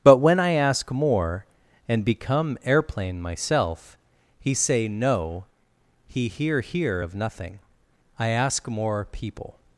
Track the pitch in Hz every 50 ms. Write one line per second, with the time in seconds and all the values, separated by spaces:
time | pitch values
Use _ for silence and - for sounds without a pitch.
0 | _ 143 135 123 139 160 175 185 180 175 170 151 143 139 127 - - - 127 131
1 | 151 147 123 98 87 82 87 95 - _ _ _ _ _ _ _ _ - 117 110
2 | 101 113 113 - - - 131 147 160 156 123 - - 123 135 156 156 - - 110
3 | 95 92 90 87 87 85 85 - - - 156 143 104 82 82 - - - - _
4 | _ _ _ _ _ _ _ _ - 135 135 - - - 139 117 113 107 104 104
5 | 120 135 127 95 80 80 85 90 95 _ _ _ _ _ _ _ _ _ _ _
6 | _ _ - 131 120 113 - - 147 156 156 135 110 - - 175 170 127 95 90
7 | 87 87 92 98 110 113 - - 92 85 98 104 _ _ _ _ _ _ _ _
8 | _ _ _ - 117 113 113 117 131 139 - - - 131 117 107 110 110 107 104
9 | 98 - - - 117 104 - - 104 - - _ _ _ _